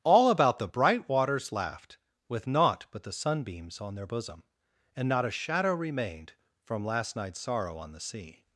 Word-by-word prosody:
All 245 +4 +9
about 225 - +5
the - - -4
bright 220 - +3
waters 135 0 +2
laughed, 100 -3 -6 0.3
with 120 +1 -5
naught 150 +6 +4
but - - -11
the - - -11
sunbeams 95 - -4
on 100 -1 -8
their 100 0 -9
bosom, 100 -8 -7 0.5
and 130 0 -2
not 125 -1 +3
a 120 - -2
shadow 185 - +1
remained 125 - -5 0.3
from 110 -2 -5
last 115 +1 -2
night's 95 -5 -6
sorrow 100 -10 -3
on 80 -1 -12
the 80 - -17
sea. 90 -8 -10
115 Hz, 180 wpm, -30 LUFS, 95-140 Hz, 0.5 s, All